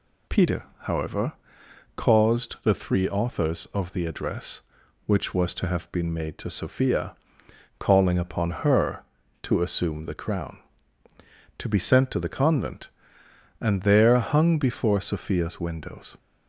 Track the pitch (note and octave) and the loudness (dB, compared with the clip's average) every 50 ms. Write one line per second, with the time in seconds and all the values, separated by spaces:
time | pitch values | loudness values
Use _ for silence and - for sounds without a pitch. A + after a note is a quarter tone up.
0 | _ _ _ _ _ _ - - F#3 C3+ F2+ - - - - _ - - F2 D2+ | _ _ _ _ _ _ 2 2 4 4 2 -4 -6 -14 -20 _ -6 -2 -2 -2
1 | D#2 - - B2 C#3 D#3 - _ _ _ - - - - - - _ _ _ - | -2 -2 -2 -4 -4 -4 -6 _ _ _ -20 -20 -20 -20 -20 -20 _ _ _ -2
2 | - C3 A2+ A2 G#2+ A2+ A#2+ A#2+ - - - - _ A2 G2+ - - - - F#2+ | 2 4 4 6 4 4 2 -2 -4 -8 -12 -2 _ 0 0 0 -2 -2 0 0
3 | F#2 F2+ F#2+ G2+ A2+ A#2+ - - E2+ D#2+ E2+ - - - - G2+ F#2 F2+ - F#2+ | 0 0 0 -2 -2 -2 -2 -2 -2 -2 -2 -4 -8 -6 -4 -4 -4 -4 -4 -4
4 | E2+ E2 D#2 - - D2 F#2 A#2 - - - - _ _ _ _ _ _ _ _ | -4 -4 -6 -6 -6 -6 -6 -6 -8 -10 -10 -10 _ _ _ _ _ _ _ _
5 | _ - G#2 G2 - - - F2+ F2+ E2+ - - - E2+ F2+ E2+ - _ - F2+ | _ 0 0 0 0 -2 -2 0 0 0 -2 -4 -2 -2 -2 -4 -4 _ -4 -2
6 | E2+ E2+ E2 E2 D#2+ D#2+ D#2+ - - F2+ - - E2 D#2 - - C3+ C3 G2 D#2 | -2 -2 -2 -4 -4 -6 -8 -8 -6 -4 -4 -4 -4 -6 -4 -2 0 0 0 -2
7 | - G2+ - _ _ _ _ - _ - - - - _ _ _ - - G2 F#2+ | -2 -6 -14 _ _ _ _ -20 _ -20 -20 -20 -20 _ _ _ 2 4 6 6
8 | F#2+ F#2 F2+ F2+ E2+ - - - E2+ F2 F2 - - D3 C#3 G2+ D2+ D2+ - - | 6 4 2 0 -2 -2 -2 -2 -2 -2 -4 -2 0 2 2 2 2 0 -4 -10
9 | _ _ _ _ _ _ _ _ - - A2+ E2+ F2 - - - F2+ E2 D2+ D#2 | _ _ _ _ _ _ _ _ -2 0 0 0 0 -2 -2 -2 -2 -2 -4 -6
10 | D#2 D#2 D2+ - - - G#2 F#2 D2+ - - - _ _ _ _ _ _ _ _ | -8 -10 -10 -8 -6 -4 -4 -4 -4 -8 -12 -18 _ _ _ _ _ _ _ _
11 | _ _ _ - - _ - - _ - _ - - A2+ G2+ F#2+ - - C3 B2+ | _ _ _ -20 -20 _ -20 -20 _ -20 _ -10 -4 -2 0 2 4 4 4 4
12 | C3 - - F#2+ E2+ E2+ - - C3 D#3+ E3 C3 F2 B1+ - - - - _ _ | 4 2 -2 -4 -4 -4 -2 0 0 2 2 0 -2 -4 -8 -12 -18 -20 _ _
13 | _ _ _ _ - - _ _ _ _ _ _ - A2+ G2+ F#2+ F#2 G2+ G2+ G#2+ | _ _ _ _ -20 -20 _ _ _ _ _ _ -2 0 0 2 4 4 6 6
14 | A2 A#2 B2 B2 G#2+ - - D3+ E3 E3+ E3 D3+ D3 B2 - - - A2 G2+ F#2+ | 6 6 4 4 2 2 2 2 4 4 2 2 0 -2 -2 0 0 0 0 0
15 | - - G2+ F#2 - - G2 F2 E2 E2+ - - E2+ E2+ E2 D#2+ D2+ - - - | 0 -2 -4 -4 -2 0 0 0 0 -2 -4 -6 -6 -6 -6 -8 -10 -12 -14 -14
16 | - - - _ _ _ _ _ _ | -16 -18 -20 _ _ _ _ _ _